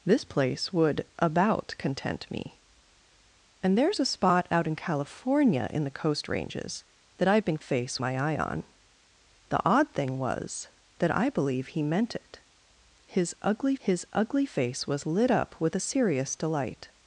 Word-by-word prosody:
This 220 - +4
place 140 +6 -1
would 160 -5 +3
about 175 +5 +2
content - - -4
me. - - -9 1.0
And 190 +1 +3
there's 320 - +3
a 285 - +3
spot 180 -7 +4
out 170 -1 +2
in 155 - -1
California 170 - +1
in 150 - -1
the 140 -1 -6
Coast 150 -2 -1
ranges - - -5 0.4
that 180 - +3
I've 210 +2 +5
been 160 -3 -1
face 130 -3 -2
my 130 +5 -1
eye - - -2
on." - - -3 0.9
The - - +1
odd 300 0 +5
thing 130 -1 -2
was 130 -2 -4 0.3
that 170 -3 +2
I 265 - +3
believe 135 - -1
he 160 - -3
meant 170 +11 0
it. - - -12 0.7
His 180 -5 0
ugly 250 +8 +1
his 190 -7 0
ugly 275 +7 +1
face 130 - -2
was 140 +2 -3
lit 220 +11 +3
up 220 - +2
with 160 +3 +1
a 190 - 0
serious 165 - +1
delight. 160 -4 -4
170 Hz, 160 wpm, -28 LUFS, 145-215 Hz, 1.0 s, I've